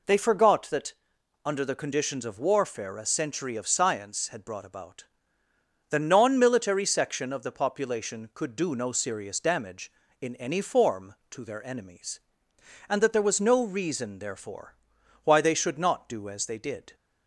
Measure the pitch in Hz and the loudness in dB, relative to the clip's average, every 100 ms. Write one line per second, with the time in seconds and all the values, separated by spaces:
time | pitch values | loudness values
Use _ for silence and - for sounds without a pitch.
0 | - 202 233 190 220 170 - 147 - _ | 2 2 4 6 6 6 0 -6 -6 _
1 | _ _ _ _ 147 143 131 131 147 143 | _ _ _ _ -6 -4 -4 -4 -2 -2
2 | 143 135 113 98 156 208 185 - 98 101 | -2 -6 -8 -4 2 2 2 -6 -10 -8
3 | 110 - 151 - 131 110 - - 180 123 | -4 -2 -4 -6 -6 -6 -2 2 2 0
4 | 101 104 - 117 101 104 95 95 87 - | -6 -8 -8 -10 -10 -12 -10 -14 -16 -20
5 | _ _ _ _ _ _ _ _ _ 151 | _ _ _ _ _ _ _ _ _ -2
6 | 156 190 247 269 247 240 202 196 196 - | 6 6 6 6 4 4 2 0 0 0
7 | 135 - 127 135 127 - 135 - 127 117 | 0 -4 -6 -6 -8 -2 -2 -2 -4 -4
8 | - 113 110 - 147 113 175 123 123 120 | -6 -12 -14 -8 -8 -4 -4 -2 -2 -2
9 | 131 107 101 - 156 170 98 90 - _ | -4 -4 -6 -2 0 0 -4 -14 -18 _
10 | _ _ 127 123 123 180 196 262 196 95 | _ _ -10 -8 -4 -4 2 4 4 2
11 | 95 - _ - 113 107 123 127 92 87 | -10 -20 _ -14 -10 -10 -8 -10 -12 -16
12 | - - _ _ _ _ - - - 208 | -14 -14 _ _ _ _ -20 -20 -4 2
13 | 220 220 208 190 208 254 233 185 175 135 | 4 4 2 2 4 4 2 -2 -4 -4
14 | 110 98 104 95 - 92 - _ _ _ | -8 -8 -10 -10 -12 -14 -16 _ _ _
15 | _ _ - 156 156 156 185 143 175 147 | _ _ 6 6 6 2 -2 0 -2 -2
16 | _ 113 101 101 - 113 147 113 - _ | _ -10 -8 -8 -8 -6 -8 -10 -14 _
17 | _ _ | _ _